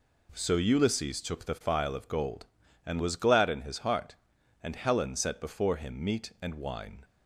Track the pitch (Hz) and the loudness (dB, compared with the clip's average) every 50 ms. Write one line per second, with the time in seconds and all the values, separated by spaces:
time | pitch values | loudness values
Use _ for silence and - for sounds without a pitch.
0 | _ _ _ _ _ - - - - - 90 87 90 107 131 147 143 120 - - | _ _ _ _ _ -18 -10 -6 0 2 2 4 4 4 6 6 6 4 4 0
1 | 78 69 65 - - - 87 - - - 80 - - 85 82 76 73 71 67 65 | -4 -4 -6 -6 -6 -6 -8 -6 -4 -8 -8 -4 0 0 2 2 2 0 -2 -6
2 | - - - 80 71 65 57 - - _ _ _ _ _ _ _ _ - 87 85 | -6 -2 -2 0 0 -2 -4 -8 -16 _ _ _ _ _ _ _ _ -4 -2 0
3 | 85 87 85 - - 117 123 113 104 85 78 69 67 71 69 - - 117 117 - | 0 -2 -2 2 4 6 6 8 6 4 2 -4 -6 -8 -10 -4 -2 0 -2 -2
4 | - - - _ _ _ _ _ _ _ _ _ - 85 76 - - 131 127 113 | -2 -8 -20 _ _ _ _ _ _ _ _ _ -8 -8 -8 -4 0 2 2 2
5 | 78 65 64 - - 87 - - - - - - 104 98 87 73 76 65 62 65 | 2 -2 -2 -2 -2 -2 -2 -4 -8 -10 -2 0 2 2 2 0 -4 -8 -6 -2
6 | 80 98 110 113 - - - _ 90 87 80 76 69 69 - 55 52 52 50 - | -2 0 -2 -2 -4 -12 -12 _ -8 -8 -6 -6 -6 -6 -6 -6 -8 -12 -14 -16
7 | - _ _ _ _ | -20 _ _ _ _